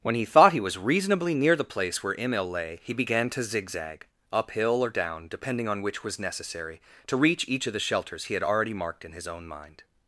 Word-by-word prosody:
When 115 0 -1
he 115 -2 -1
thought 160 - +10
he - - -1
was 95 0 -3
reasonably 175 - +1
near 150 +5 +5
the - - -5
place 90 -2 -2
where 100 - -2
Emil 115 -5 -2
lay, 85 -2 -6
he 120 - -6
began 120 -1 +1
to 130 -3 -3
zigzag 90 -8 -6 0.3
uphill 110 +2 +1
or 125 - 0
down, 80 -6 -4
depending 120 +6 -5
on 105 -1 -3
which 100 - -5
was - - -5
necessary 80 0 -7 0.3
to 130 - -1
reach 155 +5 +3
each 130 0 -1
of - - -3
the - - -3
shelters - - -2
he - - -7
had - - -2
already 110 +2 +1
marked 85 -4 -7
in 85 - -15
his 90 +1 -12
own 85 0 -10
mind. 75 -1 -16
110 Hz, 225 wpm, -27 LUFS, 85-125 Hz, 0.3 s, thought